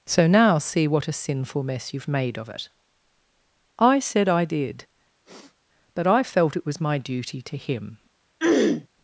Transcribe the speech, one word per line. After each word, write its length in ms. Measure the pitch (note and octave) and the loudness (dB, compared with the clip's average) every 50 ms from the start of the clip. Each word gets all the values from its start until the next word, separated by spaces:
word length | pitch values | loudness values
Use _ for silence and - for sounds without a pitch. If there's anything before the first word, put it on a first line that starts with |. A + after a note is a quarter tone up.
| _ | _
So 220 | - - - E3 | 0 2 4 4
now 300 | E3 F#3 G#3+ A#3 A3 F3 | 6 6 6 6 6 4
see 300 | D3+ - - - E3+ D#3 | 2 0 -2 -2 0 0
what 200 | D3 D3+ D3+ - | 2 0 0 -2
a 60 | - D3 | -4 -8
sinful 500 | - - - C#3+ C3+ C3 - - C#3+ C3+ | -6 -6 -6 -4 -4 -6 -4 -6 -6 -4
mess 300 | C3+ C3 A#2+ - - - | -4 -6 -8 -8 -10 -12
you've 140 | C#3 - | -10 -6
made 300 | - C#3+ C3+ C3 B2 A2+ | -4 -2 -2 -2 -4 -6
of 120 | A2 A2 A#2 | -8 -12 -12
it." 200 | - - - - _ _ _ _ _ _ _ _ _ _ _ _ _ _ _ _ _ _ _ _ _ - | -12 -14 -14 -16 _ _ _ _ _ _ _ _ _ _ _ _ _ _ _ _ _ _ _ _ _ 4
I 200 | A3+ B3 C4+ C#4 | 4 4 4 4
said 300 | B3+ - - G#3+ G3+ F#3+ | 0 0 0 2 2 4
I 160 | F3 E3+ E3+ | 2 2 0
did, 400 | D#3 D#3+ D3+ C#3 A#2+ A#2+ A#2+ - _ _ _ _ _ _ _ _ _ - - - - _ _ _ _ _ _ _ _ _ | 0 -2 -4 -4 -4 -8 -12 -16 _ _ _ _ _ _ _ _ _ -20 -20 -20 -20 _ _ _ _ _ _ _ _ _
but 120 | - E3 | -2 2
I 160 | F3+ G3+ B3+ | 2 2 2
felt 340 | C4 - - F#3 E3+ D#3 - | 2 0 2 2 2 2 0
it 100 | - - | -4 -6
was 140 | D3+ C#3+ - | -6 -6 -4
my 180 | D#3+ D3+ D3 C#3 | -2 -2 -2 -2
duty 440 | A#2+ - B2+ B2 A#2+ - - C3 | -4 -4 -6 -6 -6 -8 -10 -12
to 140 | - - D3 | -10 -10 -12
him. 440 | C#3 - - C3+ G#2+ G#2 G#2+ A#2 _ _ _ _ _ _ _ _ _ D#4+ E4+ D#4 C4 A3+ - - D#3 - _ _ _ | -10 -6 -6 -6 -6 -6 -12 -14 _ _ _ _ _ _ _ _ _ 2 2 4 4 4 2 0 -2 -6 _ _ _